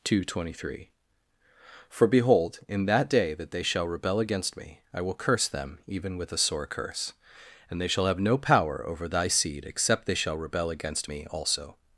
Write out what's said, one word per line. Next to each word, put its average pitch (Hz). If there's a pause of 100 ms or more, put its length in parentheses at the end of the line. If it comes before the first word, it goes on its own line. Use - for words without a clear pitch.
Two 101
twenty 85
three - (1000)
For -
behold, 117
in 98
that 110
day 95
that 78
they 87
shall 87
rebel 92
against 107
me, - (120)
I 90
will 92
curse -
them 71
even 92
with 87
a -
sore 73
curse, - (560)
and 87
they 90
shall 95
have 92
no 107
power 87
over 82
thy 87
seed 73
except -
they 92
shall 78
rebel 82
against 78
me 73
also. 78 (200)